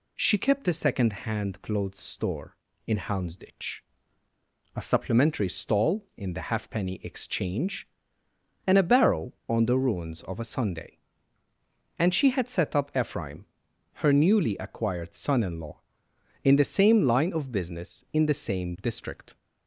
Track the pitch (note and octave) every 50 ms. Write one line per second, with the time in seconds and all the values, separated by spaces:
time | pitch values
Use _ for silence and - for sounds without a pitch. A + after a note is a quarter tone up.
0 | _ _ _ - - - - F#3+ - C4 C#4 C#4 - F#3 E3 - - C#3 - -
1 | B2 A2 G2+ - - A#2 G#2+ G#2+ G#2 G2 F#2 - - - G#2+ G#2 G2 F#2+ - -
2 | - - - - A2+ G2 E2 D2 D2+ - _ _ _ _ _ _ _ - A2+ G2
3 | - - G#2 F#2+ F#2 E2+ E2 - - - _ _ - - - - _ _ _ _
4 | _ _ _ _ _ _ _ _ _ _ _ _ _ _ _ A2 - - - A#2+
5 | - - A#2 A#2 C#3 D#3+ - - G#2 F2+ - - - - A2+ G2+ G#2+ C#3 F#3+ A3
6 | _ _ _ - G2+ F#2+ E2+ E2+ D#2+ - A#2 A2+ - _ - G#2+ G2 F#2 F#2 -
7 | - - - - - - - - G#2+ F2+ F2+ A2 D#3+ F#3+ - - - _ _ _
8 | _ _ _ _ _ _ _ _ _ _ _ _ _ - F#3 G3 F3+ E3+ A#3+ C4+
9 | B3 C3 F2+ D#2 E2 A#2 _ _ _ - A#2 A#2 A#2 A2 B2 C3 C3+ C3 G2+ F2
10 | E2+ D#2+ D#2 - - - F#2+ A2+ A#2 - - - A#2+ G2+ F2 E2 - - _ _
11 | _ _ _ _ _ _ _ _ _ _ _ _ _ _ _ _ _ _ _ -
12 | E3+ F3+ F3+ - - C4+ B3+ C#4 B3 - - - D#3 - - D3 C#3 - - C3
13 | A2+ - - F#2+ D#2+ C#2+ D2 E2+ G2+ _ _ _ _ _ _ _ _ _ _ -
14 | - D3 C#3 C#3+ D3+ F3+ A3 G#3+ E3 A2+ G2 - F#2+ - - - A#2 G2+ F#2 F2
15 | E2+ - - - - - C#3 B2 G#2+ F2+ E2+ E2 D#2+ D2 - _ _ _ _ _
16 | _ _ _ _ _ _ _ _ _ C3+ C#3 C#3 C#3 - - - G3 G#3+ A#3 A3
17 | E3 B2 A#2 C3 D#3 F#3 F3+ D#3+ C#3 C3+ A#2 G2 F2 E2+ F2 E2+ F2 - - -
18 | - _ - D#3 D#3 D3+ C#3+ - - - G2 F#2 F2+ F2 F2 - - A#2+ - -
19 | - - - - - - - _ _ _ _ _ _